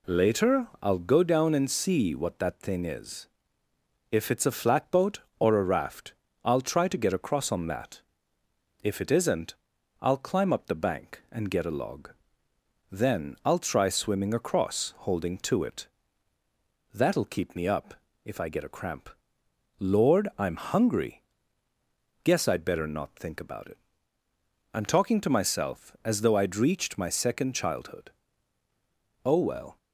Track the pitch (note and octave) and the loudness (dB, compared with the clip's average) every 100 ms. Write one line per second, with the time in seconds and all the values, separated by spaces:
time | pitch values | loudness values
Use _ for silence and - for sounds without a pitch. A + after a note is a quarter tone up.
0 | - F2 G2 A#2 A#3 C4+ A#3 - G2+ F#2 | 0 4 4 4 2 2 -2 -4 -2 -2
1 | F2 C#3+ F3 D#3+ D#3+ D3 C3+ - - F3 | 4 2 4 2 2 0 0 -2 0 0
2 | F#2+ C2 E2+ - F2+ - - F2+ F2 B1+ | 0 -2 -6 -4 -6 -4 -6 -4 -4 -6
3 | G#1+ - - _ _ _ _ _ _ _ | -10 -16 -18 _ _ _ _ _ _ _
4 | _ A2 - B2+ C#3 - A#2 C#3 - F3+ | _ -2 0 0 0 0 2 2 2 2
5 | G3 - _ _ A2+ G#2+ F#2 F2+ C#2+ - | 2 -4 _ _ 4 4 4 0 -2 -10
6 | - _ _ _ A2+ B2+ - E3+ F3+ E3 | -20 _ _ _ 0 0 2 0 0 0
7 | G#2+ F#2 - C#3+ - F#2+ E2 C2 - - | 0 0 -2 -4 -2 -4 -4 -6 -10 -20
8 | _ _ _ _ _ _ _ _ G#2+ - | _ _ _ _ _ _ _ _ -6 -4
9 | F#2+ D#3+ E3+ E2 E2 - _ _ _ _ | 2 2 2 -2 -6 -16 _ _ _ _
10 | B2+ C3+ - F#3+ G3 A#2+ - D#2+ F#2 C#2+ | 0 0 0 0 2 0 -2 -2 -2 -4
11 | - - _ A2+ G2+ F#2 E2 C#2+ A1 C2+ | -10 -20 _ -8 -2 -2 -2 -4 -8 -12
12 | - _ _ _ _ _ _ _ _ F#2+ | -18 _ _ _ _ _ _ _ _ 0
13 | B2+ G#2 C#2+ - - F3 - A2+ G2 - | 2 2 -4 -4 0 0 2 2 2 0
14 | - G2 G2 A#2 - F3+ - - - - | -2 0 0 -2 0 0 0 -4 -8 -6
15 | - F2 F2 F#2 - A2 C#2 - - _ | -2 -2 -2 -6 -2 -2 -2 -8 -20 _
16 | _ _ _ _ _ _ _ _ _ G2+ | _ _ _ _ _ _ _ _ _ 0
17 | C#3+ F3 G2+ - - F2 F2 G2 - - | 2 2 -4 -4 -6 -4 -2 -2 -4 -20
18 | _ _ - - E2 D2+ C#2+ - F#2 D2 | _ _ -14 -8 -6 -6 -8 -10 -8 -8
19 | - - _ _ _ _ _ _ F#2+ G#2 | -14 -20 _ _ _ _ _ _ 0 4
20 | B2 F3+ G#3 - G2 E2+ - F#3 A#3+ A2+ | 6 4 2 -4 -4 -4 -2 2 2 2
21 | B1 - _ _ _ _ _ _ _ _ | -4 -10 _ _ _ _ _ _ _ _
22 | _ _ - E3+ - F2+ E2 E2+ D#2 D2+ | _ _ 2 2 2 0 0 -2 -2 -6
23 | C#2+ _ E2+ D#2 D#2 A1+ - - _ _ | -10 _ -12 -10 -12 -12 -14 -20 _ _
24 | _ _ _ _ _ _ _ A2 G#2 E3 | _ _ _ _ _ _ _ -8 2 2
25 | G3 A3 F3 A#2+ F#2 - C#2 B1+ - _ | 4 0 2 2 2 -2 -4 -8 -18 _
26 | A2+ G#2 A2+ G#2 G2 G2 C3+ F#3 - - | -4 2 4 4 2 2 0 0 -6 -4
27 | F2 - A#2+ - C3 A#2 F2+ C#2+ - - | -4 -2 -2 -2 -6 -4 -4 -4 -10 -18
28 | - _ _ _ _ _ _ _ _ _ | -20 _ _ _ _ _ _ _ _ _
29 | _ _ B2+ E3 A2+ B1 C2 - _ | _ _ 0 2 2 -4 -12 -20 _